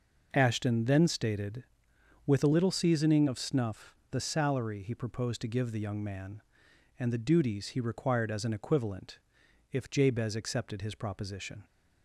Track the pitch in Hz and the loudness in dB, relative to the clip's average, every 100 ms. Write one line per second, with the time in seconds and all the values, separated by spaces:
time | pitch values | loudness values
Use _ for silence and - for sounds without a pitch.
0 | _ _ _ 147 127 - 131 117 113 143 | _ _ _ 4 4 4 0 2 4 6
1 | 170 - 113 104 101 117 - _ _ _ | 4 2 -2 -2 -6 -10 -16 _ _ _
2 | _ _ - 139 147 156 185 - 175 160 | _ _ 2 4 6 4 2 2 2 4
3 | 156 151 147 120 - 135 117 104 - _ | 4 6 4 0 -2 0 0 -6 -16 _
4 | _ 131 - 160 147 135 113 104 95 120 | _ -6 -2 -2 0 0 -2 -6 -8 -6
5 | 107 - 123 113 117 123 123 110 104 104 | -6 -4 -4 -4 -4 -2 -2 -4 -4 -4
6 | 104 95 95 107 _ _ _ _ _ _ | -6 -8 -10 -14 _ _ _ _ _ _
7 | 123 117 113 170 131 101 - 131 117 - | -2 -2 2 4 4 -4 -6 -4 -4 -4
8 | 135 120 110 107 117 110 - 156 110 95 | -2 0 0 -2 -4 -4 0 0 0 -8
9 | - - _ _ _ _ _ 131 - - | -14 -20 _ _ _ _ _ -8 -4 2
10 | 135 120 110 110 - 123 - 104 107 - | 2 2 -4 -4 -4 -6 -6 -8 -8 -8
11 | 104 95 95 98 - 104 - _ _ _ | -10 -8 -10 -8 -12 -14 -20 _ _ _